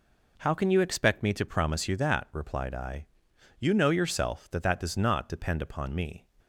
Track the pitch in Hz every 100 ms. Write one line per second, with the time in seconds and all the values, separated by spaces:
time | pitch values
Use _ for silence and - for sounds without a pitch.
0 | _ _ _ _ 147 156 190 185 185 -
1 | 113 - 104 101 98 - 80 80 - 95
2 | 147 82 - 76 73 67 65 64 64 67
3 | 78 _ _ _ - - 123 214 143 170
4 | 170 - 60 - - 87 92 87 85 -
5 | 113 80 - 80 - 82 71 - 67 85
6 | 78 - _ _